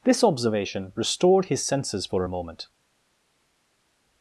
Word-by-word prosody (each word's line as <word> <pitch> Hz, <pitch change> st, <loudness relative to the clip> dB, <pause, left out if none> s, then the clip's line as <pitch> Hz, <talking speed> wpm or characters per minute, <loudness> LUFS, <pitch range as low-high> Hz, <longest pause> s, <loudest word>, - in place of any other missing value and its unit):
This 255 Hz, 0 st, +3 dB
observation 110 Hz, -, 0 dB
restored 180 Hz, -, +3 dB
his 140 Hz, -7 st, -2 dB
senses 120 Hz, -9 st, -2 dB
for 90 Hz, -, -2 dB
a 90 Hz, -, -3 dB
moment. 90 Hz, -2 st, -9 dB
115 Hz, 115 wpm, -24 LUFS, -, -, This